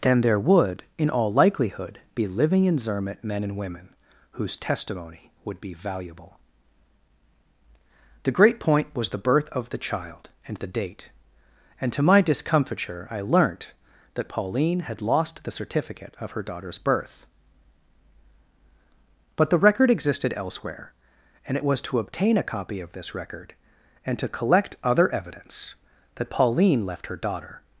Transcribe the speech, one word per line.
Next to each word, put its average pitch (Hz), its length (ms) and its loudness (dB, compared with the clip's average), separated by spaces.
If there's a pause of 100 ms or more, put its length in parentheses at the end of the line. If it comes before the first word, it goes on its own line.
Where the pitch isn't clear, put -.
Then 127 200 4
there 110 180 4
would, 117 440 4 (140)
in 151 120 0
all 117 220 0
likelihood, 113 680 2 (160)
be 110 120 0
living 156 380 2
in 175 120 2
Zermatt 101 460 -4
men 104 200 -4
and 101 120 -4
women 92 340 -8 (420)
whose - 240 -2
testimony - 760 -6 (140)
would 98 160 -8
be 95 120 -10
valuable. 85 640 -10 (1800)
The 135 80 0
great 220 280 6
point 151 360 2
was 117 140 -2
the - 80 -4
birth 139 320 2
of 120 200 -4
the 127 80 -6
child 87 520 -8 (180)
and 110 100 -8
the 98 100 -6
date, 95 440 -8 (680)
and 123 140 -2
to - 80 -2
my 185 200 8
discomfiture 135 880 0
I 107 100 -6
learnt 113 520 2 (420)
that - 140 -4
Pauline 135 520 -2
had 120 200 -8
lost 135 420 0
the - 80 -6
certificate - 680 -6
of 110 120 -8
her 107 120 -6
daughter's 90 340 -10
birth. - 480 -2 (2000)
But 156 140 2
the 180 80 4
record 208 320 6
existed 147 460 0
elsewhere, - 580 -8 (540)
and 135 100 -2
it - 60 -4
was 139 180 0
to - 180 0
obtain 202 380 0
a 151 60 0
copy 98 360 -6
of 87 120 -10
this - 240 -10
record, 87 380 -10 (520)
and 120 140 -2
to 123 80 -4
collect 156 560 0
other 135 260 2
evidence, - 680 -10 (400)
that - 160 -6
Pauline 131 560 2
left 87 200 -10
her 95 80 -6
daughter. 90 460 -8 (200)